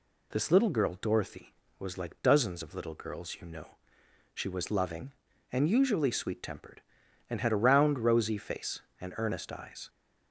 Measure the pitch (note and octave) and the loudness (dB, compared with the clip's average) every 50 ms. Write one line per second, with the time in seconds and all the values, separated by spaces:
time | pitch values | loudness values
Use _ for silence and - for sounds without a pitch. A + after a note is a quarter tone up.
0 | _ _ _ _ _ _ - A2+ - - D#3+ G3 A#3+ G#3 C3+ A#2 G2+ E2 F2+ - | _ _ _ _ _ _ -4 -4 2 4 6 6 6 4 2 2 2 0 0 -2
1 | - G#2+ A2 A2 F#2 - - - - - _ _ _ _ _ _ - F#2+ F2+ F#2 | 0 2 2 2 2 0 -8 -16 -18 -18 _ _ _ _ _ _ -8 -8 -6 -6
2 | F2 E2+ - _ - B2 C#3 D3+ B2 G2+ F2 E2+ D#2 D#2 - F#2 - D#2+ D#2 - | -8 -8 -10 _ 4 4 4 6 4 -2 -4 -8 -10 -8 -8 -8 -6 -6 -8 -8
3 | - E2 D2+ E2 F2 - - - E2+ E2+ E2 D#2+ D#2 - - _ _ _ _ _ | -8 -8 -8 -8 -8 -10 -12 -12 -10 -10 -10 -10 -12 -14 -18 _ _ _ _ _
4 | _ _ _ _ _ _ _ - - G2+ F2+ F#2 F2 - G#2+ G2 F#2 E2+ D#2+ E2 | _ _ _ _ _ _ _ -6 -6 -4 -2 -4 -4 0 0 0 0 0 -2 -8
5 | A#2 C#3 - _ _ _ _ _ _ _ - B2+ C#3+ D#3+ G#3 B3+ C#4 C4 A3+ E3 | -8 -12 -14 _ _ _ _ _ _ _ 0 0 2 4 4 2 2 2 2 2
6 | D3 B2+ - - - G2+ F2+ - - - D2+ D2+ - - - - _ _ _ _ | 2 0 0 0 -4 -4 -4 -4 -8 -10 -10 -10 -12 -18 -20 -20 _ _ _ _
7 | _ _ _ _ _ _ A#2+ G#2 A#2 A2+ G#2+ G2+ G#2+ B2+ C3+ C#3+ D3+ D3+ D3 C3 | _ _ _ _ _ _ -6 -2 0 0 0 4 4 6 6 6 6 4 2 2
8 | A2 A#2 A#2 A#2 G#2+ G#2+ G#2+ G2+ - - - - - - - - _ _ _ _ | 2 4 4 4 2 0 -4 -4 -4 -6 -8 -6 -6 -10 -10 -10 _ _ _ _
9 | F2+ F#2 - - A2+ A2 G2+ D#2+ - - - - - - - - - - _ _ | -10 -10 -6 -4 -4 -2 -4 -4 -6 -10 -10 -10 -10 -14 -14 -16 -18 -18 _ _
10 | _ _ _ _ _ _ | _ _ _ _ _ _